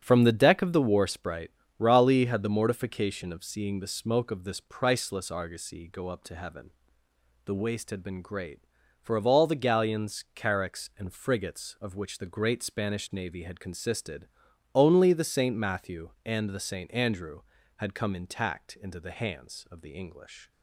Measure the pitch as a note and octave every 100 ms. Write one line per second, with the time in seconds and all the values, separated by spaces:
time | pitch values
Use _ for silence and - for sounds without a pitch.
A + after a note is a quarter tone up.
0 | - B2 A#2+ A2+ C#3+ F#3+ F#3 E3 B2+ G2+
1 | F#2+ - F#2 E2 D#2 _ _ _ A2+ B2
2 | B2+ C3 A#2+ A2+ G#2 G#2 A2+ A#2+ B2 -
3 | G#2 - F2+ E2+ - G#2+ G2+ G2 F#2+ -
4 | A2+ A#2 A#2+ G2 F#2+ F2+ _ - B2 B2+
5 | - F#2+ - E2+ E2+ E2 - E2 E2+ F#2+
6 | F2+ F2+ - E2 F2 D2+ - _ _ _
7 | _ _ _ _ - G2 A2+ A#2 - G2
8 | F#2 F#2 F2 G2+ E2+ C#2+ _ _ _ _
9 | - A2 A2 C#3 D#3+ D3+ B2 A2+ A2 G#2+
10 | G#2+ - - - A2+ G2+ F#2 - - -
11 | F#2 - - A#2+ F2+ - - - G2+ F#2+
12 | G2 - F#2 G#2+ A2 A#2+ - - G#2 G#2
13 | - G2 F2+ F2 E2+ F2 F#2 F2+ - A2+
14 | - D2+ - _ _ _ _ C3 D3 F3+
15 | F#3 E3 D#3 - B2+ A2 G#2 F#2 - E2+
16 | E2 _ - A2 G#2 F#2+ - F#2+ F2 A#2
17 | B2 F#2 E2 D2 _ _ _ _ G#2 -
18 | G#2+ F#2 F2+ - A2 - - - F#2+ F2
19 | F2 - A2+ D2 B1 - - E2+ D2+ D2+
20 | F2+ - - - - _